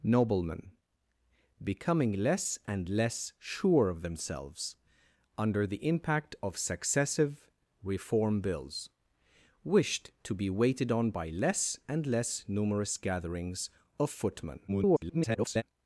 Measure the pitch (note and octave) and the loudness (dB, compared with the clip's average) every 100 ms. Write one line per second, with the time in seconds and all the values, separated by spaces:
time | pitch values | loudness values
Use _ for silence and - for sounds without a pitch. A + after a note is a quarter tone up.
0 | A2 B2 A#2 G2 E2+ E2+ - _ _ _ | 4 4 4 2 0 -6 -12 _ _ _
1 | _ _ _ _ _ _ G2 G2 - E3 | _ _ _ _ _ _ -6 -2 0 2
2 | A#2+ G2 A2+ G3 - - - G2+ F2 G2+ | 2 2 0 0 -2 -6 -4 -4 0 0
3 | A#2 - - _ - - G3 E3 G2 E2 | 0 -2 -10 _ -12 0 4 6 4 0
4 | E2+ E2 - D2 C#2 - - - _ _ | -6 -6 -6 -8 -10 -10 -10 -12 _ _
5 | _ _ _ - G#2+ G#2 G2+ G2+ D3+ E3 | _ _ _ -2 0 2 0 0 0 0
6 | - D3+ - - G2 - - - - C#3+ | 0 -2 -2 -8 -8 -4 -4 -2 0 2
7 | C#3+ - D3 D3 _ _ _ _ F#2+ F#2+ | 2 2 0 0 _ _ _ _ -4 -4
8 | - A2+ G#2+ G#2 F#2+ D#2+ C2+ - - _ | 0 2 4 2 0 -4 -6 -12 -14 _
9 | _ _ _ _ _ _ D3+ G3 C#3 - | _ _ _ _ _ _ 2 4 4 -4
10 | - _ - F#2+ G2 F#2+ B2 C3 B2+ A#2 | -8 _ -8 -2 0 4 2 2 0 2
11 | A#2 F#2 E2 E2+ D3 G3+ - - - D#3 | 2 0 -4 0 0 0 -4 -6 -4 -4
12 | D3 A#2 A#2+ - - G2+ G#2 G#2 G2+ - | 0 0 0 -6 -4 0 2 0 -2 -4
13 | G2 F#2 E2+ F2 F2+ F2+ - _ _ - | -2 -2 -2 -4 -4 -6 -10 _ _ -2
14 | D3 - G2+ - D#2+ - - G2 G3 E3 | -2 0 -4 -4 -10 -10 -4 2 4 4
15 | E2+ E3 C#3 G2 A2+ A2+ - _ | 2 -2 0 0 0 -2 -4 _